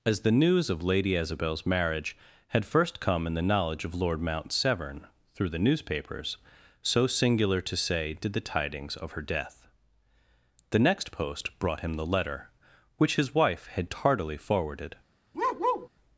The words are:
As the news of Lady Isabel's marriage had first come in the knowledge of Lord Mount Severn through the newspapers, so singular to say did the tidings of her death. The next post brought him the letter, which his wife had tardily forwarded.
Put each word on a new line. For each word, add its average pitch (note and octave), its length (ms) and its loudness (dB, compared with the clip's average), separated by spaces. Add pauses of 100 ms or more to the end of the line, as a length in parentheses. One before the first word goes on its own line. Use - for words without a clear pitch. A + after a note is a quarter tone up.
As G#2+ 180 2
the A2 100 4
news E3 400 4
of D#2+ 100 -2
Lady F#2+ 320 2
Isabel's E2 500 -2
marriage E2+ 540 0 (320)
had A#2 160 2
first - 340 0
come E2 280 0
in E2 80 -2
the E2 60 0
knowledge F2 440 0
of E2+ 80 -6
Lord E2+ 260 0
Mount D#2+ 320 -4
Severn D#2 540 -2 (300)
through F#2+ 140 -2
the D#2+ 100 -4
newspapers, - 800 -2 (440)
so - 240 2
singular A2 560 2
to - 160 -6
say D#2 400 -2
did G#2 160 -4
the G#2+ 80 -2
tidings D2 560 -4
of - 140 -10
her D#2+ 100 -8
death. D2+ 460 -6 (1040)
The A2 80 4
next D#3+ 340 2
post - 480 -6
brought E2 220 -2
him E2 140 -2
the D#2+ 120 -4
letter, D#2+ 420 -2 (480)
which - 200 2
his C3 180 -2
wife C3+ 320 2
had - 240 -4
tardily F2 460 0
forwarded. D2+ 580 -2 (1200)